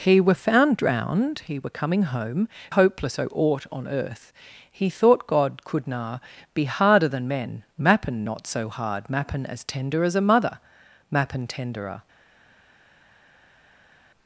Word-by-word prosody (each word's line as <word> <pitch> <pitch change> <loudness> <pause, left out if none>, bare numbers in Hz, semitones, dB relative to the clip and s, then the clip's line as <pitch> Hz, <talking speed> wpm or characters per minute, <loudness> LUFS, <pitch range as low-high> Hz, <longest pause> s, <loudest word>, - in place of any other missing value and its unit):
"He 190 0 +7
were 190 0 +6
found 240 - +4
drowned. 195 - -1
He 145 -4 -6
were 135 - -8
coming 175 +7 -1
home 130 - -3 0.2
hopeless 190 - +2
o' - - -1
aught 150 -3 0
on 130 - -9
earth. 130 -5 -6 0.4
He 195 - -2
thought 230 +7 +5
God 140 -3 0
could 155 -3 -4
na 120 -1 -6 0.4
be 155 -3 0
harder 200 +4 +5
than 130 -3 -5
men; 130 -5 -6
mappen 145 - +2
not 110 0 -8
so 115 -2 -4
hard; 110 -2 -6
mappen 140 -1 -4
as 120 0 -11
tender 140 +5 -2
as 175 +2 0
a - - +4
mother; 215 +5 +3 0.5
mappen 135 -3 -2
tenderer. 105 -7 -8
140 Hz, 145 wpm, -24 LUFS, 125-190 Hz, 0.5 s, He